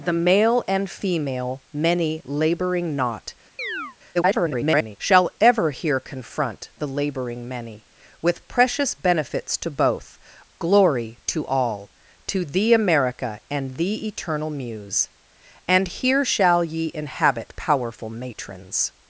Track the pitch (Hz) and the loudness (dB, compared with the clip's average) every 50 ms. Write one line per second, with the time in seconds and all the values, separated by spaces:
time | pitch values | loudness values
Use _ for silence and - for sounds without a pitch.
0 | - 185 165 170 170 175 185 202 214 226 240 247 - - 196 190 196 185 - - | -2 0 0 2 4 4 6 6 6 4 4 2 0 0 0 0 0 -4 -6 -4
1 | - 190 180 160 147 139 131 127 127 127 131 131 _ _ - 147 156 165 175 175 | -2 0 0 0 0 -2 -2 -2 -2 -4 -6 -8 _ _ -4 0 2 2 2 2
2 | 170 156 160 156 - 123 143 147 156 160 170 165 185 180 180 180 175 165 147 139 | 0 -2 -2 -6 -6 -6 -2 0 2 2 2 0 -2 -2 -2 -2 -2 -2 -2 -2
3 | 131 120 113 - _ - - _ - _ _ - - - 1077 - 1077 1077 - _ | -2 -2 -2 -6 _ -14 -18 _ -20 _ _ -12 -10 -8 -8 -8 -10 -12 -14 _
4 | - - _ 180 160 185 214 220 180 156 139 120 127 156 135 147 110 110 104 _ | -20 -2 _ 2 2 2 2 2 0 0 0 0 0 2 2 2 0 -2 -10 _
5 | - - 196 185 185 175 _ _ - 240 233 226 180 156 135 - - 156 135 131 | 0 4 4 4 4 2 _ _ 4 4 6 4 0 0 -2 -2 -2 0 0 0
6 | - - 143 131 123 - - - 143 120 107 - - - _ _ 151 139 135 143 | -2 -6 -10 -10 -10 -8 -4 -2 -2 -2 -4 -8 -16 -20 _ _ -6 -4 -2 -2
7 | 143 147 139 135 127 120 120 120 120 123 127 123 117 117 107 107 _ _ _ _ | -2 -2 -2 -4 -4 -4 -6 -6 -8 -8 -8 -8 -8 -10 -14 -16 _ _ _ _
8 | - - - _ - 170 170 - _ _ - 247 247 247 - - 285 - - - | -20 -20 -14 _ 0 0 0 0 _ _ 2 2 2 2 2 -2 -2 -2 -4 0
9 | - 180 175 170 147 - - 135 - - - - - 165 147 135 143 127 110 87 | 0 2 2 2 0 -2 -4 -6 -4 -4 -8 -6 -6 -6 -2 2 2 2 2 -2
10 | - - - _ _ - - - - _ _ _ - 165 196 202 196 170 139 123 | -8 -14 -20 _ _ -20 -20 -20 -20 _ _ _ 0 4 6 6 6 6 4 0
11 | 117 110 113 _ _ - - 165 139 - 131 135 127 120 107 101 101 - _ _ | -4 -6 -12 _ _ -6 -4 -4 -2 0 0 0 0 0 -2 -6 -10 -16 _ _
12 | _ _ _ _ _ - - 190 180 143 139 190 208 226 233 226 214 190 165 147 | _ _ _ _ _ -4 -4 -4 -4 -2 -2 0 4 4 4 4 4 4 4 4
13 | 131 123 123 - 135 113 107 104 _ _ 143 143 135 131 127 139 170 190 214 - | 2 0 -2 -4 -6 -6 -6 -8 _ _ -4 -4 -4 -6 -4 -4 -2 -2 -2 -4
14 | - 214 202 - - - 156 147 151 156 151 143 127 120 113 107 101 101 - - | -6 -8 -8 -8 -6 -4 -4 -4 -4 -4 -4 -6 -6 -6 -8 -10 -10 -4 -4 -4
15 | - - _ _ _ _ _ _ _ - - - _ - 185 185 196 185 - - | -4 -4 _ _ _ _ _ _ _ -20 -20 -12 _ 2 2 2 2 0 -4 -2
16 | - 254 262 277 277 - - - 190 180 175 175 175 160 160 165 165 160 - 151 | 0 2 2 2 2 0 2 2 4 4 4 4 2 0 -2 -4 -4 -4 -4 -6
17 | 151 135 - - 170 147 127 117 - _ - - - - 151 135 123 117 113 - | -8 -8 -2 2 2 2 2 2 -8 _ -12 -8 2 2 2 2 2 -4 -6 -8
18 | 117 110 113 117 127 127 113 - - - 98 90 95 92 98 - - - _ _ | -10 -8 -8 -8 -8 -8 -10 -10 -12 -12 -12 -14 -12 -8 -4 -4 -4 -4 _ _
19 | _ | _